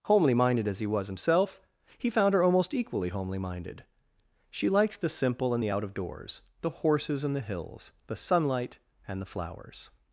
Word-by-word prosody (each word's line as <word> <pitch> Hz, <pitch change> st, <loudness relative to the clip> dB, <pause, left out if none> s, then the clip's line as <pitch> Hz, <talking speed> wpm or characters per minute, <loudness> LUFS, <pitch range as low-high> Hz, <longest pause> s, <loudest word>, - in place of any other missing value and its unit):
Homely 195 Hz, -11 st, +6 dB
minded 120 Hz, -2 st, +3 dB
as 100 Hz, -2 st, -3 dB
he 110 Hz, -, -2 dB
was 105 Hz, -2 st, -1 dB
himself, 165 Hz, -, +1 dB, 0.4 s
he 245 Hz, -, -1 dB
found 200 Hz, -3 st, +4 dB
her 190 Hz, -3 st, +5 dB
almost 180 Hz, +6 st, +4 dB
equally 235 Hz, -, -2 dB
homely 95 Hz, +1 st, -5 dB
minded. 90 Hz, -3 st, -8 dB, 0.7 s
She -, -, 0 dB
liked 205 Hz, +1 st, +3 dB
the 165 Hz, -, 0 dB
simple 130 Hz, -4 st, 0 dB
and 120 Hz, -1 st, 0 dB
the 105 Hz, -, 0 dB
out 100 Hz, +1 st, -1 dB
of 100 Hz, -1 st, -7 dB
doors, 90 Hz, -3 st, -8 dB, 0.2 s
the 165 Hz, -, -2 dB
horses 150 Hz, -2 st, 0 dB
and 140 Hz, -1 st, 0 dB
the 140 Hz, -, -2 dB
hills, 100 Hz, -8 st, -7 dB
the -, -, -6 dB
sunlight 135 Hz, -8 st, +1 dB, 0.3 s
and 95 Hz, -1 st, -6 dB
the 95 Hz, -, -8 dB
flowers. 90 Hz, -4 st, -10 dB
125 Hz, 190 wpm, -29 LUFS, -, 0.7 s, Homely